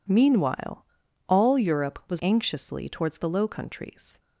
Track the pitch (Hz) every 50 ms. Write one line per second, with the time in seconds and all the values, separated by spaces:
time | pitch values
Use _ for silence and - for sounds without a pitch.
0 | _ - 190 220 262 285 269 202 151 127 - - 50 50 - - _ _ _ _
1 | _ _ _ _ _ - 185 190 214 247 277 269 214 170 156 147 143 139 - -
2 | _ - 180 160 170 185 214 226 - - - - - - 143 139 - 139 - -
3 | 165 160 - - - 165 170 196 214 214 - - 127 - - - - - _ -
4 | - - - _ _ _ _ _